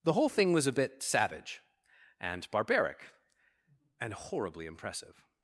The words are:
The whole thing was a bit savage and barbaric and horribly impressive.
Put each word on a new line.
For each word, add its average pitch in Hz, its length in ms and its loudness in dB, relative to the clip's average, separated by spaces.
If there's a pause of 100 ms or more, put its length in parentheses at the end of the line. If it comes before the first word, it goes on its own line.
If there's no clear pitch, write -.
The 160 100 4
whole 269 160 4
thing 190 220 4
was 160 140 4
a 135 60 2
bit 131 340 -2
savage - 580 -2 (580)
and 90 320 -8
barbaric 107 640 0 (840)
and 113 140 -8
horribly 85 520 -8
impressive. - 600 -14 (180)